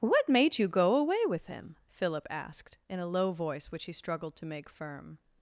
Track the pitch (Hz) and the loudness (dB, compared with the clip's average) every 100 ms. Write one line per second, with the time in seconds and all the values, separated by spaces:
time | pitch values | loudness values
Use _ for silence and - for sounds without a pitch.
0 | 226 539 523 254 302 - 196 185 180 269 | 4 4 6 6 6 4 2 4 6 4
1 | 294 415 427 170 - 107 - 156 _ - | 4 2 2 -2 -6 -14 -14 -20 _ -4
2 | 180 156 - 151 147 151 - - _ 185 | -4 -4 -6 -8 -8 -14 -16 -20 _ -8
3 | 175 180 190 170 160 143 - 165 - 165 | -2 0 0 0 -4 -4 -8 -10 -8 -8
4 | - 160 160 - 160 151 143 - 151 143 | -6 -6 -8 -10 -10 -10 -12 -14 -12 -12
5 | 151 156 _ _ | -14 -20 _ _